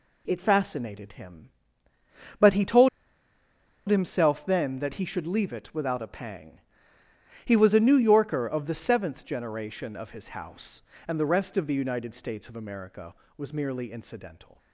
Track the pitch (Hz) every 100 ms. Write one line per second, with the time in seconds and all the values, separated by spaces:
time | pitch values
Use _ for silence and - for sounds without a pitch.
0 | _ _ - 180 - 196 196 143 117 101
1 | 101 - 92 82 123 _ _ _ _ _
2 | _ - - - 208 196 202 240 262 _
3 | _ _ _ _ _ _ _ _ 202 202
4 | 180 - 156 143 - 185 139 131 143 -
5 | 180 185 156 208 196 117 - 156 135 127
6 | 110 - 120 92 80 - _ _ _ _
7 | _ _ _ - - 226 214 220 226 277
8 | 226 214 214 143 113 151 143 160 - 240
9 | 190 131 - 131 117 110 107 - 120 107
10 | 110 110 - 101 80 - - - _ -
11 | - 160 151 175 190 202 147 139 131 123
12 | 117 - - 110 - 113 107 98 92 -
13 | 85 - _ - 139 151 143 127 120 113
14 | - 107 90 85 - - _